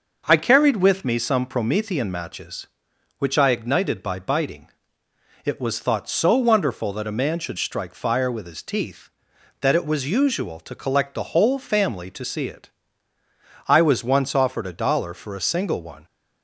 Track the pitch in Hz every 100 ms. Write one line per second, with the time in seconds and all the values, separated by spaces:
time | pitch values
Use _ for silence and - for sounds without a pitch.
0 | _ _ - - - 269 294 226 190 190
1 | 131 117 - 131 127 123 110 175 220 170
2 | 107 90 85 - 80 - - _ _ _
3 | _ _ 139 151 135 117 113 147 175 104
4 | 101 92 92 147 139 73 - _ _ _
5 | _ _ _ _ - 135 117 - - 107
6 | - - 165 254 233 220 156 - 107 98
7 | 107 107 143 165 - 95 - 117 90 -
8 | 120 123 127 117 87 80 - 214 110 -
9 | - _ _ _ _ _ 135 160 147 151
10 | 131 226 285 - 101 82 - 127 139 139
11 | 135 - - 165 226 269 - 208 185 95
12 | 90 - - - 123 80 - _ _ _
13 | _ _ _ _ _ - - 147 165 123
14 | 117 135 135 139 131 - 95 87 117 151
15 | 87 87 107 98 - 170 196 104 82 67
16 | - _ _ _